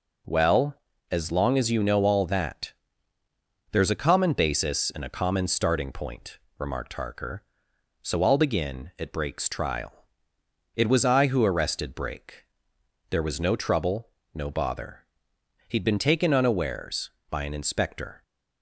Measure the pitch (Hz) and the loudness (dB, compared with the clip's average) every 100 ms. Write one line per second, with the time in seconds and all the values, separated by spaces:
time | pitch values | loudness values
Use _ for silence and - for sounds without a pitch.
0 | _ _ - 80 82 101 143 - _ _ | _ _ -2 2 6 4 2 -6 _ _
1 | _ 87 80 87 107 135 113 113 101 104 | _ -4 0 2 2 2 0 0 2 2
2 | 101 101 90 95 78 - - _ _ _ | 4 2 0 -2 -2 -8 -14 _ _ _
3 | _ _ _ _ _ _ _ 104 95 101 | _ _ _ _ _ _ _ 0 2 2
4 | 151 185 185 127 80 71 78 71 - - | 2 4 2 2 0 0 -2 -2 -4 -6
5 | 65 - 92 95 92 - 87 80 69 - | -10 -2 0 0 0 0 0 0 -4 -6
6 | 69 58 - - _ _ 71 65 60 - | -8 -10 -16 -20 _ _ -6 -6 -8 -8
7 | 62 - 64 82 _ _ _ _ _ _ | -8 -8 -10 -10 _ _ _ _ _ _
8 | - 85 92 139 151 101 71 65 85 - | -4 2 4 4 2 0 -2 -6 -12 -10
9 | - 80 76 - - - 73 60 50 _ | -6 -4 -4 -4 -8 -4 -4 -4 -8 _
10 | _ _ _ _ _ _ _ - 110 127 | _ _ _ _ _ _ _ -2 2 4
11 | 123 131 143 131 107 85 78 - 71 65 | 4 4 4 4 2 2 0 -2 -8 -6
12 | 64 - - - _ _ _ _ _ _ | -8 -8 -16 -20 _ _ _ _ _ _
13 | _ 87 78 76 87 113 - 85 90 107 | _ -2 -2 0 0 0 0 0 0 -4
14 | - _ _ 78 73 73 67 60 - - | -8 _ _ -8 -4 -2 -2 -4 -10 -16
15 | _ _ _ _ _ _ _ 113 95 104 | _ _ _ _ _ _ _ -2 0 2
16 | 139 160 170 139 127 98 71 55 - - | 2 2 4 4 4 2 -2 -4 -10 -10
17 | - _ _ 76 73 73 - - 92 - | -10 _ _ -6 -4 -4 -4 -2 -2 -4
18 | - - _ _ _ _ | -12 -14 _ _ _ _